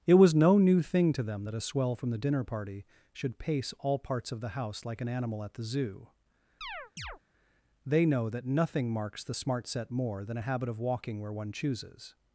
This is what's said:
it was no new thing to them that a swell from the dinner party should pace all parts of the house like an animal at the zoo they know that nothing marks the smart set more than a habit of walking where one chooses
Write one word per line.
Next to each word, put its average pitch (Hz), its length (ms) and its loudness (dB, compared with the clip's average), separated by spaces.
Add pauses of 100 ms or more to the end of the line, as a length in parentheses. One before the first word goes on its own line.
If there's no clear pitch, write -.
it 170 100 10
was 185 180 10
no 160 240 8
new 185 240 6
thing 170 320 2
to 131 100 -2
them 104 220 -4
that 107 100 -6
a 113 80 -4
swell 127 340 -2
from 123 140 -6
the 113 80 -2
dinner 139 260 0
party 101 420 -8 (260)
should - 280 -8
pace 147 400 -4
all 139 200 -2
parts - 320 -6
of 113 80 -8
the 113 100 -8
house 107 360 -8
like 113 160 -8
an 120 80 -4
animal 117 340 -4
at 101 120 -12
the 117 80 -10
zoo 113 440 -6 (1800)
they 156 180 2
know 127 240 0
that 120 160 -8
nothing 135 460 -2
marks 107 320 -6
the 127 120 -10
smart 123 340 -6
set 117 240 -8
more 117 340 -4
than 117 140 -6
a 113 100 -6
habit 127 220 -4
of 110 100 -8
walking 120 400 -4
where 104 140 -8
one 104 180 -8
chooses - 640 -8 (200)